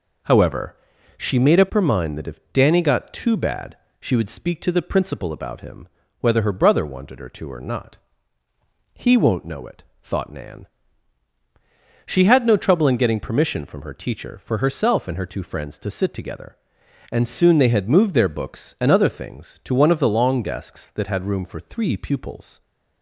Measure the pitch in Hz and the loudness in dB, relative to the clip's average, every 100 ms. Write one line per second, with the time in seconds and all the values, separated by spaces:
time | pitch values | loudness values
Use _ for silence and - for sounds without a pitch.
0 | _ _ - 120 87 67 50 _ _ _ | _ _ 4 4 4 0 -10 _ _ _
1 | _ _ - 123 135 170 190 214 175 101 | _ _ -2 2 4 6 4 2 2 2
2 | 80 73 76 - _ 131 139 175 160 120 | 0 -4 -8 -12 _ 2 4 4 2 0
3 | - - 233 214 85 52 50 - _ _ | -4 -4 -2 0 -2 -4 -10 -18 _ _
4 | - 120 107 - 175 170 - 175 - 196 | -2 0 0 -4 -4 -4 -2 -2 0 -2
5 | 185 - 87 76 62 58 67 50 - _ | -2 -6 -6 -6 -8 -10 -14 -16 -20 _
6 | _ _ 120 110 104 95 185 180 78 65 | _ _ 0 2 0 2 2 2 -2 -8
7 | 69 62 64 - 76 62 71 117 - - | -14 -14 -14 -12 -12 -10 -8 -8 -10 -20
8 | _ _ _ _ _ _ _ _ _ - | _ _ _ _ _ _ _ _ _ -4
9 | 233 247 143 90 82 73 60 - _ _ | 2 4 4 2 -4 -10 -12 -18 _ _
10 | - 82 - 73 53 52 - _ _ _ | -6 -6 -4 -12 -14 -16 -20 _ _ _
11 | _ _ _ _ _ _ _ _ _ _ | _ _ _ _ _ _ _ _ _ _
12 | - - 185 254 233 214 - 170 147 120 | -4 2 6 6 4 2 2 2 2 2
13 | 120 110 - 117 156 85 71 73 73 69 | 2 0 -2 0 0 -4 -8 -10 -12 -8
14 | - 110 58 - _ 107 135 - 226 208 | -8 -6 -10 -14 _ -2 -2 0 0 0
15 | - 87 92 101 87 80 73 - 101 - | -4 -6 -6 -6 -6 -6 -8 -8 -8 -4
16 | 190 - 80 50 50 _ _ _ _ _ | -4 -4 -10 -10 -14 _ _ _ _ _
17 | - 120 120 - 170 160 123 117 95 156 | -6 -2 0 4 4 6 4 2 4 2
18 | 220 143 95 78 67 - - - 127 196 | 4 2 0 -2 -8 -10 -16 -2 2 4
19 | 165 - 58 64 - - - 127 151 170 | 2 -2 -12 -12 -18 -20 -4 2 4 4
20 | 123 107 127 131 87 60 - - - - | 2 2 0 0 -4 -8 -10 -16 -10 -6
21 | 92 95 95 98 90 82 - - 208 101 | -4 -4 -2 -4 -4 -10 -10 -4 -2 -2
22 | - 139 - - - - _ _ _ _ | -4 -6 -6 -12 -16 -20 _ _ _ _